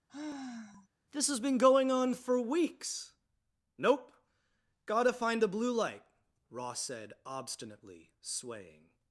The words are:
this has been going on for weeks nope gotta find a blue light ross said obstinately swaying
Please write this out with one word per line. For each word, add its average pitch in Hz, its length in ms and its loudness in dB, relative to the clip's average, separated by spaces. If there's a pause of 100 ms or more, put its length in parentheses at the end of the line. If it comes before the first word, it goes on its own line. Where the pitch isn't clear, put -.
(1120)
this 285 160 0
has 277 120 0
been 262 180 0
going 262 340 8
on 254 220 4
for 247 260 0
weeks - 760 -2 (640)
nope 233 340 2 (720)
gotta 240 260 2
find 226 320 0
a 214 40 4
blue 226 260 0
light 156 320 -2 (460)
ross 123 300 -8
said 110 340 -10 (120)
obstinately 107 960 -12
swaying 87 760 -10 (160)